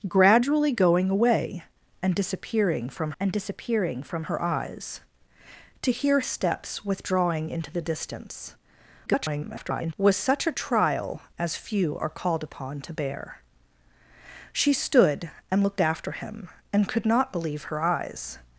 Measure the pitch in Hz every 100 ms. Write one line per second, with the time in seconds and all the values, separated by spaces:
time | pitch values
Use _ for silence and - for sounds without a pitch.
0 | 185 190 185 226 254 302 294 247 185 175
1 | 190 196 240 175 120 165 - _ _ _
2 | 190 180 190 180 - 220 202 135 123 -
3 | 156 - 196 196 - - - 226 175 127
4 | 143 165 156 175 170 143 123 - - -
5 | _ _ _ _ - - - _ - 240
6 | 285 277 - - 175 - - - 202 190
7 | - 185 180 160 160 160 151 170 156 160
8 | - 110 - - - - _ _ - -
9 | - 277 156 147 - - - 123 151 156
10 | 196 190 - 285 320 254 - 233 165 135
11 | 101 - - - 170 - - 208 165 -
12 | 147 - 180 165 151 - 131 147 - 156
13 | 139 135 - - _ _ _ _ _ _
14 | _ - - - - - 294 277 - 269
15 | 170 143 165 - _ 196 196 - 160 160
16 | - 147 - - 175 - _ 202 196 226
17 | 214 233 262 170 165 147 - 151 165 156
18 | - - - - -